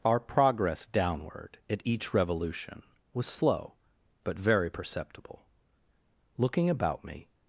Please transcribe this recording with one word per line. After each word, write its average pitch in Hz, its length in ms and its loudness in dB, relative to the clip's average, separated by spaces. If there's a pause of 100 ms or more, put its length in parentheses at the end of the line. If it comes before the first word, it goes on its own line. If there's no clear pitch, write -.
Our 117 160 4
progress 110 680 2
downward, 87 720 -2 (100)
at 104 160 -2
each 117 260 -2
revolution, 85 720 -2 (320)
was 123 140 -4
slow, - 480 0 (480)
but 90 160 -4
very 95 320 2
perceptible. - 800 -12 (880)
"Looking 170 320 2
about 110 340 -2
me - 260 -16 (180)